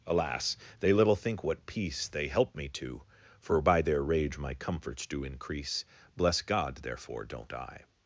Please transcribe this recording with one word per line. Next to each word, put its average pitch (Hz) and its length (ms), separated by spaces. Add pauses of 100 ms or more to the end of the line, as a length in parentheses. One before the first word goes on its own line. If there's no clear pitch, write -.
Alas! 80 500 (220)
they 95 120
little 104 240
think 110 280
what 80 240
peace 90 400
They 76 200
help 101 280
me 71 140
to, 62 340 (360)
for 78 220
by 82 220
Their 76 220
rage 73 360
my 69 160
comforts 71 520
do 69 180
increase; 71 600 (300)
Bless 87 260
God, 80 420
therefore, 58 420
don't 57 260
I. 64 360 (180)